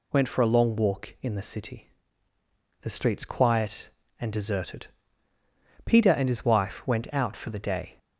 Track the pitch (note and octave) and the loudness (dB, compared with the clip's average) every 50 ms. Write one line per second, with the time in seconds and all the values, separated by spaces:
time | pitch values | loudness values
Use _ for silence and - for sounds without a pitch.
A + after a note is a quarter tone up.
0 | _ _ - C#3 C3+ - - - A#2+ A2+ A2+ A#2+ A#2+ A#2 A2 G#2+ A2 G2+ G2 - | _ _ 2 2 2 2 2 2 4 4 6 4 4 4 2 2 2 2 2 0
1 | - - - _ - B2 G#2 G2+ - - - G#2+ - - A#2 A#2 _ _ _ _ | -8 -18 -14 _ -6 -4 -4 -4 -4 -4 -6 -6 -6 -8 -12 -14 _ _ _ _
2 | _ _ _ _ _ _ _ _ _ _ _ _ _ _ _ _ - A#2 - - | _ _ _ _ _ _ _ _ _ _ _ _ _ _ _ _ -8 -6 -6 0
3 | - B2+ G#2 - - - - - B2+ A#2+ A#2 A2+ A2 - - - - - _ _ | 0 0 0 -2 -8 -10 0 0 2 2 2 0 -2 -4 -8 -14 -18 -20 _ _
4 | _ _ _ _ A#2+ A2+ G#2 G#2+ G2+ G#2+ G#2 F#2+ F2 - - - - - _ _ | _ _ _ _ -8 -4 -4 -4 -2 -2 -2 -4 -4 -6 -12 -14 -16 -18 _ _
5 | _ _ _ _ _ _ _ _ _ _ _ _ _ _ _ - - - - A#3 | _ _ _ _ _ _ _ _ _ _ _ _ _ _ _ -12 -2 4 4 6
6 | G#3+ G3+ D#3 - C3+ B2+ B2 - - B2 A2+ G#2 F#2+ F#2+ - - - - A#2+ A2 | 6 6 4 4 0 -2 -2 0 2 2 2 2 2 -2 -6 -8 -4 -2 -2 -2
7 | A#2 - - C#3+ B2+ G2+ F#2 - - - G#2+ G2+ - G#2 F#2+ F2 - - - _ | -2 -4 -4 -2 -2 -2 -6 -10 -10 -8 -8 -6 -4 -4 -4 -4 -6 -10 -18 _
8 | _ _ _ | _ _ _